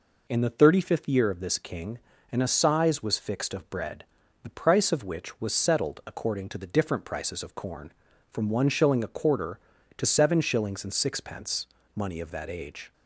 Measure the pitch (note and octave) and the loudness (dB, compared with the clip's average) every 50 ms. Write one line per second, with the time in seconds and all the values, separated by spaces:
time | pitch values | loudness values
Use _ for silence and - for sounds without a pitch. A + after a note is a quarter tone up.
0 | _ _ _ _ _ _ B2 A#2 A#2+ A#2 - - D3+ D3+ F3 F#3+ F3 - F3 D3+ | _ _ _ _ _ _ 0 0 0 0 6 8 8 8 8 6 2 2 0 0
1 | - - C3+ B2+ A#2 G#2 F#2+ F2 F#2 F2+ - - - - - E2+ E2 G2+ A#2 A#2+ | 0 2 2 4 4 2 0 -2 -4 -4 -4 -6 -6 -8 -10 -8 -8 -8 -10 -12
2 | _ _ _ _ _ _ - A#2+ C3 B2+ - - - D#3 D3+ D#3+ E3 E3 D3+ - | _ _ _ _ _ _ -2 0 0 0 2 4 4 4 4 4 2 2 2 0
3 | - G#2+ - - - - G2+ - - - - F#2 - _ - F2+ D#2+ D2+ - - | -2 -4 -4 -4 -4 -6 -6 -6 -6 -8 -8 -10 -8 _ -6 -6 -6 -6 -8 -12
4 | - _ _ _ _ _ _ _ - - _ - - D#3+ F3 G#3 G3 - - A2+ | -18 _ _ _ _ _ _ _ -16 -14 _ 0 4 4 4 4 4 0 -2 -2
5 | G#2+ F#2+ E2+ D#2+ - - - _ A2+ G#2+ - - - - E3 D3+ E2 D2 C#2 - | -2 -6 -6 -6 -8 -12 -10 _ -6 -4 -2 0 0 2 2 2 0 -4 -6 -10
6 | _ - - - - F#2+ G2 G2 F#2+ F#2+ - F#2 F#2+ E2+ - D3+ D#3 - D3 G2 | _ -12 -12 -4 -4 -2 -2 -2 -6 -8 -8 -10 -10 0 0 0 0 0 -4 -6
7 | - - - D2 D2 - - - - - _ - - F#2+ E2+ D2+ D2+ D#2 _ _ | -4 -8 -8 -6 -6 -8 -8 -8 -12 -10 _ -10 -10 -8 -10 -10 -12 -14 _ _
8 | _ _ _ _ _ _ - - G#2+ G#2+ G#2+ A#2+ C3+ C#3+ - - D#3+ C#3+ C3+ A#2+ | _ _ _ _ _ _ -4 -2 -2 0 2 2 2 2 4 4 4 4 4 2
9 | A2 - _ - - D#3 C#3+ G#2 E2+ E2 F#2+ _ _ _ _ _ _ _ _ - | 0 -4 _ 0 2 2 2 2 -2 -6 -8 _ _ _ _ _ _ _ _ -4
10 | - - - - D3 D3+ E3+ E3 D3 - - A#2 G#2+ G2+ G2 - - F#2+ - - | -2 0 4 4 4 4 4 2 2 2 0 0 0 -2 -6 -6 -8 -6 -4 -2
11 | - - - - _ - - - - - - - - _ _ _ _ _ _ G#2 | -4 -2 -4 -6 _ -10 -14 -12 -8 -6 -6 -6 -8 _ _ _ _ _ _ -4
12 | G2+ F#2+ F2 D#2+ E2+ D#2+ E2+ D#2 D#2 F2 F2+ F2 D2 D2 D2 - - - _ _ | -4 -4 -4 -6 -8 -8 -8 -8 -8 -8 -8 -8 -10 -10 -12 -16 -18 -18 _ _
13 | _ | _